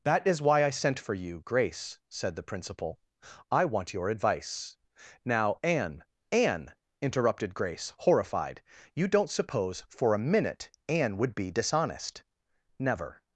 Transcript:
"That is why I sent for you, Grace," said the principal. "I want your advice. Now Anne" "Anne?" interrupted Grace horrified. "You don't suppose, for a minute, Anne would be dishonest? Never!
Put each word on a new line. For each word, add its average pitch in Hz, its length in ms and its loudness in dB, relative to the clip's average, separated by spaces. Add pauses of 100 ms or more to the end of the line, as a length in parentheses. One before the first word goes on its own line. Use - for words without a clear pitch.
"That 151 220 2
is 175 160 2
why 147 240 6
I 139 60 2
sent 135 280 0
for - 140 -6
you, 87 280 -6
Grace," - 580 -2 (100)
said 92 260 -6
the 90 60 -8
principal. 90 560 -8 (540)
"I 156 140 4
want 107 280 -2
your 92 160 -2
advice. 104 680 -2 (460)
Now 110 380 0
Anne" 107 420 -2 (280)
"Anne?" 135 420 0 (300)
interrupted 117 500 0
Grace 90 460 -6
horrified. 95 640 2 (320)
"You 175 120 0
don't 196 220 2
suppose, 95 600 -2
for 110 260 2
a 104 40 0
minute, 139 520 0 (180)
Anne 131 280 0
would 117 180 0
be 92 160 -4
dishonest? 117 720 -2 (560)
Never! 107 420 -2 (140)